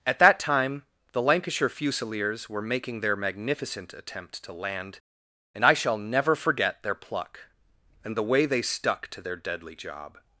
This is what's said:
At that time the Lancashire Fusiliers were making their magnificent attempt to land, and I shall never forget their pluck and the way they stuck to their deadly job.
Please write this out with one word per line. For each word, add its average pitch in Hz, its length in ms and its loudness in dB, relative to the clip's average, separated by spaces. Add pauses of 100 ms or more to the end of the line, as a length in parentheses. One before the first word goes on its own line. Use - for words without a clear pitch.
At 131 140 0
that 190 200 10
time 139 440 0 (300)
the 123 80 2
Lancashire 151 480 2
Fusiliers 110 800 -4
were 107 120 -4
making 117 400 -4
their 104 140 2
magnificent 101 800 -4
attempt - 500 -14
to 95 100 -12
land, 95 460 -8 (540)
and 107 120 2
I 147 80 8
shall 123 240 0
never 131 380 2
forget 123 480 0
their 101 120 -2
pluck - 520 -10 (560)
and 107 140 -4
the 110 60 0
way 131 220 4
they 135 160 0
stuck - 480 -2
to - 120 -14
their 90 140 -6
deadly 85 400 -8
job. 73 420 -12 (240)